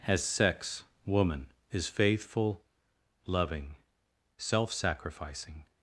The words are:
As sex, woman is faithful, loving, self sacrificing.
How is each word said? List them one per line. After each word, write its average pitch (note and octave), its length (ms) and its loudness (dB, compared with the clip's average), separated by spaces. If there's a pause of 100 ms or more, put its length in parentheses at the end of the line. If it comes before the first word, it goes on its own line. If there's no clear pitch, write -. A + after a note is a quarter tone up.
As F#2+ 160 4
sex, - 600 0 (220)
woman F2 460 2 (200)
is F2+ 160 -2
faithful, G#2+ 760 0 (640)
loving, D#2 480 -2 (640)
self A2+ 340 0
sacrificing. D#2 960 -6 (180)